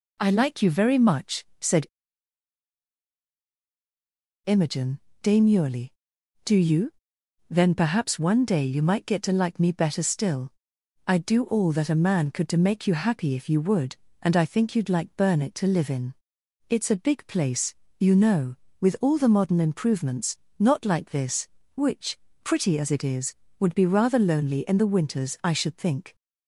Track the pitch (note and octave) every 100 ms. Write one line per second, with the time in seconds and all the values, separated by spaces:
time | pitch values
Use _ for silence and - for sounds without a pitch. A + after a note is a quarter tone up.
0 | _ _ G3 G3+ C#4 - G3 D#3 A3+ C4+
1 | A3+ C#3 - - - _ - E3+ - _
2 | _ _ _ _ _ _ _ _ _ _
3 | _ _ _ _ _ _ _ _ _ _
4 | _ _ _ _ - G3+ D#3 C3+ B2+ C#3
5 | _ _ G#3 G#3+ G#3+ G#3 C#3 B2 B2+ _
6 | _ _ _ _ - G3+ E3 D#3 B3 _
7 | _ _ _ _ _ E3+ F3+ E3+ D#3+ G3
8 | - - D#3+ A3+ B3 E3+ C3 C#3 D#3 G#3+
9 | - F3+ G3 F#3 F3+ - F3 F3 D#3+ D#3+
10 | D#3+ - G3+ C3 C3 _ _ _ _ _
11 | - F#3 - A3+ - A3 F3+ D3+ D#3 D#3
12 | F3+ F#3+ D3 - E3 E3+ F#3 G#3+ - D#3
13 | G3 A#3 D3+ C3 - D#3 D#3+ G#3 C3 -
14 | - _ E3+ F3 D#3+ A3+ A3+ A#3 G3 F3
15 | - - G3 E3 C#3 - F#3+ F#3 D3 C3
16 | B2 - _ _ _ _ _ A3+ - F#3+
17 | C#4+ D4 - F#3 C3+ B2 - - - _
18 | F#3+ F#3+ A3 F3+ B2+ B2 - _ F#3+ F#3
19 | C4+ D4+ C4 G#3 F#3+ F3 D#3+ - A#3 G#3
20 | C3+ B2 - - _ _ G#3 D4+ G#3+ E3
21 | - C#3+ C3 - - - _ - C#4+ -
22 | - - - _ - E4 G3+ D3+ C#3+ C#3+
23 | C#3 C3 B2+ - - _ F#3+ G3 F3+ G3+
24 | A#3+ C4 F#3+ D#3 C#3+ C#3 - G3 G#3+ G3
25 | D3+ C#3 C3 - F3+ D#3 - - F#3 C3+
26 | - _ _ _